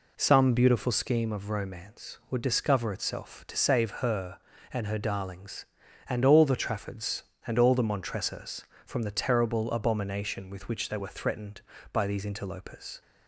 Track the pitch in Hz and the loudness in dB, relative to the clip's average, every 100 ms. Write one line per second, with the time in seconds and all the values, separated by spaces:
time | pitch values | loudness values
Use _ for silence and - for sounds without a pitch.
0 | _ - - 139 131 120 123 120 123 - | _ -6 6 6 8 6 6 4 2 -2
1 | - 120 113 104 101 104 98 90 92 - | -2 -2 0 -4 -4 -4 -4 -8 -14 -16
2 | - - _ 127 120 - - 135 117 95 | -16 -18 _ -2 0 -2 2 2 2 -4
3 | - 101 - - - - - 127 113 - | -6 -6 -10 -18 -10 -2 2 2 2 -2
4 | 123 104 90 92 _ - - 127 104 107 | -2 -2 -4 -12 _ -20 -8 -6 -2 -2
5 | 110 101 95 90 98 - - _ _ - | -2 -2 -4 -8 -12 -14 -16 _ _ -20
6 | - 123 131 156 143 127 - 110 - 104 | -6 2 8 8 8 2 -2 -4 -6 -8
7 | - - _ _ - 117 120 127 110 101 | -8 -8 _ _ -2 4 6 4 2 -2
8 | - 104 - 92 - - - - - 123 | -4 -6 -6 -8 -12 -14 -16 -20 -6 -4
9 | 107 - - 120 117 113 113 117 117 107 | -2 -4 2 2 2 0 -2 0 0 0
10 | 98 101 101 - 95 98 - 110 - 107 | -2 -4 -4 -8 -10 -10 -6 -6 -4 -6
11 | 98 - 127 - 104 101 _ - - 117 | -6 -4 -4 -2 -8 -12 _ -20 -4 -2
12 | 101 101 101 101 95 90 - - - - | 0 -2 -4 -6 -6 -8 -12 -16 -16 -16
13 | _ _ | _ _